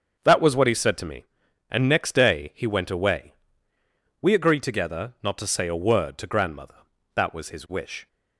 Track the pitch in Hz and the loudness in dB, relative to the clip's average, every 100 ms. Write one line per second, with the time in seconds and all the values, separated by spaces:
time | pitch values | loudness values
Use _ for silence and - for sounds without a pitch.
0 | _ _ 151 165 160 131 123 113 117 90 | _ _ 4 6 6 4 2 2 0 -2
1 | 85 65 _ _ _ _ _ 113 131 151 | -8 -12 _ _ _ _ _ -2 2 0
2 | - - 120 78 73 _ 117 101 87 90 | 0 4 4 2 -6 _ -2 -2 -2 -2
3 | 98 82 - _ _ _ _ _ _ _ | -2 -2 -8 _ _ _ _ _ _ _
4 | _ _ 175 208 165 151 127 107 85 82 | _ _ 2 4 2 0 -2 -4 -4 -6
5 | 117 _ 104 98 101 - 87 85 98 113 | -8 _ -6 -4 -6 -4 -2 -2 2 2
6 | 78 - - 107 90 71 69 - _ _ | 0 -8 -4 -2 -2 -6 -18 -20 _ _
7 | _ - 92 82 78 80 - 90 64 - | _ -4 -4 -6 -12 -16 -8 -8 -8 -16
8 | - _ _ | -18 _ _